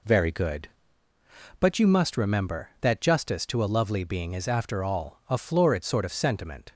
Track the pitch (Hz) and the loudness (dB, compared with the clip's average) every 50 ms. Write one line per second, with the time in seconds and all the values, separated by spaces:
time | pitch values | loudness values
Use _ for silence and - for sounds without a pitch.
0 | _ 107 113 101 85 82 78 - 92 80 73 76 78 - _ _ _ _ _ _ | _ 4 4 4 4 2 0 -2 -4 -4 -4 -6 -10 -16 _ _ _ _ _ _
1 | _ _ _ _ _ _ - - - - - _ - 190 - - 220 196 190 185 | _ _ _ _ _ _ -20 -20 -20 -20 -4 _ 0 0 2 4 4 6 6 4
2 | 170 - - 131 107 101 104 104 98 90 85 78 - - _ _ - 123 117 - | 2 0 0 0 0 2 2 0 0 -2 -6 -8 -10 -12 _ _ 0 0 2 2
3 | - 165 165 - - - 95 85 - - - 120 110 98 107 113 113 98 107 98 | 2 2 2 2 2 -4 -4 -4 -4 -4 -2 -2 0 2 2 0 0 0 -2 -2
4 | 90 82 98 90 85 85 92 92 90 127 120 117 - - 113 95 95 98 98 87 | -2 -2 -4 -4 -4 -4 -6 -6 -4 -2 -2 -2 -2 -4 -4 -4 -2 -2 -4 -4
5 | 143 - - _ _ - 127 120 - - 165 175 180 160 123 - - - - 113 | -6 -8 -16 _ _ -4 -4 -4 -4 -2 2 2 4 4 2 0 -2 -2 -2 -2
6 | 95 90 - - - 143 110 90 - 78 71 65 - - _ | -2 -2 -4 -2 -2 -2 -2 -2 -6 -10 -12 -14 -16 -20 _